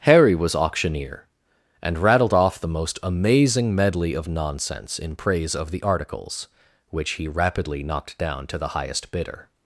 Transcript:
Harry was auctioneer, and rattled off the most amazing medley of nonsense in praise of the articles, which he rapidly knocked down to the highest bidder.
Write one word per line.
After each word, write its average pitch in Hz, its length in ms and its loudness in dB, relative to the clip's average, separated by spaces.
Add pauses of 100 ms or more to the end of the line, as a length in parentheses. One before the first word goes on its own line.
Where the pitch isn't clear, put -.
Harry 147 280 8
was 82 220 0
auctioneer, 78 720 -2 (520)
and 85 200 -4
rattled 110 340 4
off 92 260 4
the - 80 -6
most 80 360 -4
amazing 113 720 2
medley 87 400 0
of 78 120 -6
nonsense 78 720 -6
in 80 180 -8
praise 82 380 -2
of 78 160 -6
the 87 140 -6
articles, 76 640 -4 (420)
which 80 220 -4
he 80 160 -6
rapidly 78 560 -2
knocked 73 340 -6
down 73 300 -6
to 87 100 -8
the 76 120 -4
highest 67 420 -6
bidder. - 360 -6 (180)